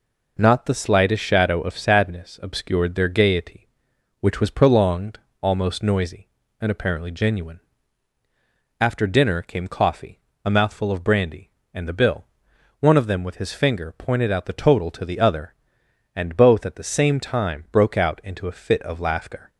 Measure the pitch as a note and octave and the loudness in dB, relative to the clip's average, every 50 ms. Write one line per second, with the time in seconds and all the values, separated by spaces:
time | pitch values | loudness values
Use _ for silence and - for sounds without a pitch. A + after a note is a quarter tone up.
0 | _ _ _ _ _ _ _ - G#2 A2 A#2+ B2 _ - B2+ - - - G#2 F#2+ | _ _ _ _ _ _ _ 2 4 4 4 2 _ -6 -6 -6 0 2 4 4
1 | F#2+ F#2+ A2 - - - G#2 F#2+ F2+ F2+ F2 E2+ - F#2 - - - A2 G#2 G#2 | 4 2 0 -4 -2 0 2 2 2 2 0 -2 -4 -6 -8 -4 0 4 4 4
2 | G2 F#2 E2+ F2 F2 - - - - G2 - - - - F#2 F2 F2 F2 F2+ F#2+ | 4 0 -6 -14 -16 -18 -18 -16 -16 -12 -12 -12 -6 -2 -2 0 0 -2 0 -2
3 | F#2 F2+ F2+ G#2+ G#2 G2+ F#2 F2 - - _ - _ _ _ _ _ _ _ _ | -2 0 2 2 2 2 2 -2 -4 -8 _ -20 _ _ _ _ _ _ _ _
4 | _ _ _ _ - G2+ - - G#2+ G2+ _ - C#3 C#3 B2+ A2+ G2+ F#2 F2 F2 | _ _ _ _ -2 -2 0 0 -4 -4 _ 2 4 6 6 4 4 2 0 -4
5 | G2 G#2+ - - _ _ _ _ - F#2+ F#2+ F#2 F#2 F#2 - - G#2 G#2 G2 F#2+ | -8 -12 -14 -18 _ _ _ _ -2 -2 0 0 -2 -4 -4 -2 -2 0 0 0
6 | F2+ E2+ F#2 - - _ _ _ _ _ _ _ A2 G#2+ G2+ - - F#2+ F2 D#2 | -2 -4 -8 -18 -20 _ _ _ _ _ _ _ -4 -4 -4 -4 -4 -6 -4 -4
7 | E2+ F2 E2+ - G#2+ A2 A2+ G2 E2 D#2+ E2 - _ _ _ _ _ _ _ _ | -8 -10 -6 -2 -2 -2 0 -2 -6 -10 -14 -18 _ _ _ _ _ _ _ _
8 | _ _ _ _ _ _ _ _ _ _ _ _ _ _ _ _ A#2 A#2 - - | _ _ _ _ _ _ _ _ _ _ _ _ _ _ _ _ -2 -2 0 -2
9 | A2 G2 F#2 C3 C#3+ A2+ E2+ E2+ - - - F#2 F2+ F#2 - - A2+ F2 E2 - | -4 0 2 2 2 2 0 -4 -6 -8 -8 -8 -8 -8 -2 0 0 0 0 -4
10 | - - - _ _ _ _ _ _ G2+ G#2 G#2 G#2 G#2 - - A2 G2+ G2 F2+ | -18 -20 -20 _ _ _ _ _ _ 0 2 2 2 0 -2 -6 -4 -4 -4 -4
11 | F2+ G#2+ G#2+ G2+ F#2 D#2+ E2 E2 - _ _ _ _ _ - F#2 F2 E2 F2 F#2 | 0 0 0 0 0 -4 -8 -16 -20 _ _ _ _ _ -12 -10 -8 -8 -2 0
12 | B2+ A2 D#2 - - _ _ _ _ _ _ _ _ _ _ _ - D3 D#3 D3 | 0 0 0 -4 -12 _ _ _ _ _ _ _ _ _ _ _ 2 4 4 4
13 | A#2+ G#2 G2 F2+ F2+ F2+ - - G2+ - - - C#3+ C#3 B2 F2+ E2 E2 - _ | 2 0 -4 -4 -4 -8 -8 -8 -10 -10 -4 -2 0 0 0 -2 -8 -12 -14 _
14 | - - B2 B2 A#2+ G#2+ G2 F2+ - - F#2 - - D3+ C#3+ G#2+ E2 E2+ - - | -4 -4 -2 0 0 0 -2 -4 -4 -8 -12 0 4 4 4 4 2 -6 -8 -8
15 | F#2+ E2 F2+ E2+ A2+ A2 E2+ D#2 D2+ - _ _ _ _ _ _ _ _ _ _ | -8 -8 -2 2 2 2 2 0 -10 -12 _ _ _ _ _ _ _ _ _ _
16 | _ _ _ F#2+ F2 F2 E2 - B2 B2 A#2 G2+ - F#2 - - - - - - | _ _ _ -8 -8 -6 4 6 6 6 6 4 0 -8 -10 -10 -12 -6 -2 0
17 | D3 D3 C#3+ C3+ - - - B2 G#2+ F2+ D#2 D2 D#2+ _ - G#2+ G2+ - - G#2 | 0 0 0 -2 -6 -6 -4 -4 -4 -4 -6 -8 -14 _ 2 2 2 4 2 0
18 | F2+ E2 D#2+ - _ G2 F2+ - G2 F2 - - - - F#2 - - - E2+ E2 | 0 -2 -2 -6 _ -14 -12 -8 -10 -10 -10 -12 -2 -2 -2 -2 -2 -10 -10 -6
19 | E2+ E2 D#2+ D#2+ - - - - - _ _ | -4 -4 -4 -4 -8 -12 -18 -18 -20 _ _